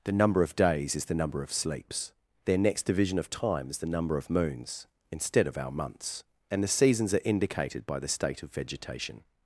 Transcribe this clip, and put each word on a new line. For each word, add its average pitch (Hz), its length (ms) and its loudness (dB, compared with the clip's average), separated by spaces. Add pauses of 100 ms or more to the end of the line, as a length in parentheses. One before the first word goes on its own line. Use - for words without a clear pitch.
The - 80 -2
number 101 300 6
of 82 140 2
days 78 400 2
is 73 100 -4
the - 80 -4
number 76 300 0
of - 100 -10
sleeps. - 580 -6 (340)
Their 92 120 4
next 98 260 2
division 92 360 2
of 80 100 -6
time 76 400 -2
is 76 80 -8
the - 80 -6
number 82 320 0
of 69 140 -4
moons, 76 560 -2 (240)
instead 80 340 2
of 69 140 -4
our 65 100 -6
months; - 540 -8 (260)
and 98 140 0
the 101 40 0
seasons 113 460 4
are 101 100 2
indicated 90 600 0
by 71 140 -4
the 67 80 -6
state - 340 -2
of 71 100 -14
vegetation. - 720 -8 (220)